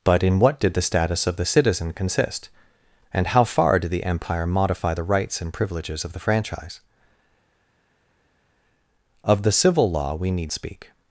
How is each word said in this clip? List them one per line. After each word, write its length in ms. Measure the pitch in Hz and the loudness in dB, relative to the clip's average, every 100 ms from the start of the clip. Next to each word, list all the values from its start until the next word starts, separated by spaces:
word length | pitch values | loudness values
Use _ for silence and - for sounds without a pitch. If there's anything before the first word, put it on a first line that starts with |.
But 200 | - 87 | 4 4
in 160 | 92 95 | 4 4
what 200 | 127 143 | 4 4
did 140 | - | 0
the 80 | - | 0
status 460 | - 87 82 85 - | -2 0 0 -2 -2
of 80 | |
the 100 | 87 | -2
citizen 480 | 87 - 123 90 82 | 2 2 2 0 -6
consist, 560 | - 92 - 123 - - _ _ _ _ _ _ | -4 -2 -2 -4 -6 -16 _ _ _ _ _ _
and 140 | 92 90 | -2 2
how 160 | 123 | 2
far 340 | 117 - 80 92 | 4 2 4 2
did 120 | 85 | 0
the 120 | 87 | -4
Empire 440 | - 87 - 85 85 | -2 -4 -2 -2 0
modify 460 | 95 95 92 85 | 0 0 0 -2
the 100 | 82 | -2
rights 380 | 85 98 95 - | 0 -2 -2 -6
and 120 | 82 | -8
privileges 500 | - 98 85 78 78 | -4 -4 -4 -8 -8
of 100 | 80 | -8
the 60 | 90 | -4
franchise? 600 | - 110 107 - 82 - _ _ _ _ _ _ _ _ _ _ _ _ _ _ _ _ _ _ _ _ _ _ _ _ | 0 0 0 -10 -12 -18 _ _ _ _ _ _ _ _ _ _ _ _ _ _ _ _ _ _ _ _ _ _ _ _
Of 200 | - 101 | 0 2
the 80 | 104 | 4
civil 400 | - 185 170 107 | 4 4 4 2
law 240 | 80 69 78 | 0 -2 -2
we 160 | 92 | -2
need 200 | 90 78 | -2 -4
speak. 400 | - - - - _ _ | -8 -10 -12 -20 _ _